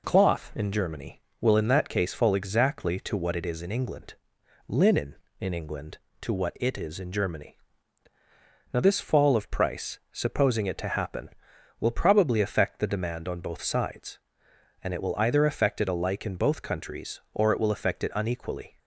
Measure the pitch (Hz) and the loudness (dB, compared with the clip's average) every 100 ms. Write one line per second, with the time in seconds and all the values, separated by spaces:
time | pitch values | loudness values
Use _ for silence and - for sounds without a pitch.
0 | - 185 185 95 - - 104 104 87 76 | 4 6 6 2 -4 -4 -2 0 -2 -4
1 | 71 - _ _ 117 107 110 135 - 110 | -10 -14 _ _ 4 4 4 2 2 -2
2 | 90 - 113 98 95 107 135 - 87 92 | -2 2 2 2 0 2 2 0 -4 -4
3 | - 98 87 85 85 80 87 117 120 73 | -4 -2 -2 -2 -4 -6 -4 -4 -4 -6
4 | - - _ _ _ _ - 117 202 151 | -14 -20 _ _ _ _ -4 2 4 4
5 | 71 - _ _ 95 87 76 73 76 - | -2 -14 _ _ -4 -4 -4 -8 -8 -16
6 | _ _ - 95 90 - 120 - 80 87 | _ _ -4 -2 -2 -2 -4 -4 -8 -6
7 | 90 101 98 78 73 _ _ _ _ _ | -6 -2 -2 -4 -12 _ _ _ _ _
8 | _ _ _ _ _ _ _ 123 180 - | _ _ _ _ _ _ _ 2 2 2
9 | - 151 143 117 - - 82 65 - - | 2 4 6 4 0 0 0 0 -10 -14
10 | _ - - - 139 113 101 - 98 - | _ -6 -4 2 2 2 -2 -4 -4 -4
11 | 92 62 62 - _ - _ _ 117 - | -4 -6 -12 -20 _ -20 _ _ -2 2
12 | 180 208 156 113 98 - 98 _ 98 98 | 4 6 4 2 2 2 0 _ -2 -2
13 | 87 82 85 87 87 82 - 127 110 - | -2 -4 -6 -6 -6 -6 -4 -2 -4 -8
14 | - - _ _ _ _ _ _ 92 87 | -16 -18 _ _ _ _ _ _ -6 -2
15 | 95 87 113 143 151 - 104 - 98 87 | -2 0 2 4 2 2 0 2 -2 0
16 | 90 98 104 92 117 151 - 82 - 71 | -2 -2 -6 0 0 0 -6 -6 -6 -10
17 | - - _ - 110 104 107 104 95 - | -10 -14 _ 0 2 2 0 0 -2 -2
18 | - 107 107 120 - 69 - _ | -4 -2 -2 -4 -6 -8 -10 _